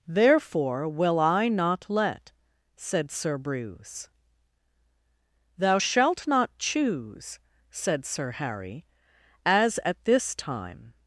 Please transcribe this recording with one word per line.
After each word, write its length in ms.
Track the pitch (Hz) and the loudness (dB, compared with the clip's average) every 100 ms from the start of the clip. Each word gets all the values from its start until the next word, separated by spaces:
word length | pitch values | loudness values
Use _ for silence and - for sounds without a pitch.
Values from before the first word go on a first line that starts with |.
| - | -2
Therefore 800 | 170 240 302 - 165 135 127 156 | 4 6 6 4 -2 0 -2 -4
will 320 | 151 175 170 | 0 2 4
I 280 | 160 185 233 | 4 4 2
not 380 | 208 175 180 - | 2 0 0 -2
let, 420 | 208 202 104 - _ _ _ _ | 0 0 -4 -16 _ _ _ _
said 360 | _ - 175 147 | _ -4 -2 -2
Sir 260 | - 160 143 | -4 -4 -4
Breuse. 720 | 135 135 113 87 104 - - _ _ _ _ _ _ _ _ _ _ _ _ _ _ - | -4 -4 -6 -12 -16 -16 -16 _ _ _ _ _ _ _ _ _ _ _ _ _ _ 0
Thou 220 | 190 190 | 2 2
shalt 520 | - 254 277 359 - | 2 2 2 0 0
not 220 | 262 240 _ | 0 0 _
choose, 840 | - 302 269 151 110 - - - _ _ _ | -4 -2 0 -2 -8 -14 -18 -18 _ _ _
said 360 | - - 151 - | -8 -4 -4 -4
Sir 260 | - 131 | -8 -8
Harry, 520 | 117 139 104 92 123 _ _ _ _ _ _ | -6 -8 -8 -10 -12 _ _ _ _ _ _
as 360 | - 196 226 - | 2 4 2 0
at 200 | 165 180 | -4 -4
this 300 | - 254 - | 2 2 2
time. 600 | - - 120 90 87 117 _ | -10 -8 -8 -8 -14 -20 _